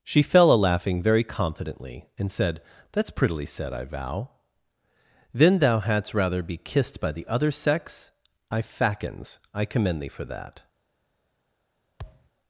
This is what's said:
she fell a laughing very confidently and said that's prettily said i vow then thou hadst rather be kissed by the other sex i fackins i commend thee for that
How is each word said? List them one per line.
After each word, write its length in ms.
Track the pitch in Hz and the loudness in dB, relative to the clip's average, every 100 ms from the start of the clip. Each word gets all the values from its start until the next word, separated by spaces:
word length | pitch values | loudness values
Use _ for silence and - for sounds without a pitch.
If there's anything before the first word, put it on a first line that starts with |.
she 180 | - 147 | 2 0
fell 300 | 147 180 175 | 4 6 8
a 40 | |
laughing 460 | 117 95 87 - 90 | 6 4 2 0 0
very 220 | 95 110 | 2 2
confidently 840 | 113 - 85 80 80 - 65 62 - - | 0 -2 -4 -4 -8 -8 -12 -12 -16 -6
and 120 | 98 | -6
said 320 | - 92 80 - - _ | 0 -2 -2 -14 -20 _
that's 180 | 202 220 | -6 -6
prettily 360 | - 113 80 71 | -2 0 0 -8
said 260 | - 69 | -8 -8
i 120 | 62 | -6
vow 460 | 65 69 65 80 127 _ _ _ _ _ _ _ _ _ _ | -8 -8 -6 -6 -8 _ _ _ _ _ _ _ _ _ _
then 260 | 117 165 190 | 4 4 6
thou 220 | 139 113 | 4 2
hadst 340 | 101 107 - | 2 -2 0
rather 280 | 110 92 90 | 0 0 0
be 140 | 87 85 | -4 -8
kissed 440 | - 143 - - | -2 -2 -2 -4
by 120 | 85 | -6
the 140 | 76 - | -6 -4
other 240 | 120 151 | 0 0
sex 640 | - 151 160 - - - _ _ _ _ | 0 0 0 -4 -16 -18 _ _ _ _
i 120 | 113 | -6
fackins 760 | - - 113 98 76 50 - - _ | -6 0 0 0 -8 -8 -14 -18 _
i 120 | 104 | -6
commend 380 | 104 123 98 80 | -2 2 0 0
thee 60 | 69 | -6
for 160 | - | -10
that 380 | 64 53 50 - _ _ _ _ _ _ _ _ _ _ _ _ _ _ - _ _ _ | -10 -8 -12 -18 _ _ _ _ _ _ _ _ _ _ _ _ _ _ -18 _ _ _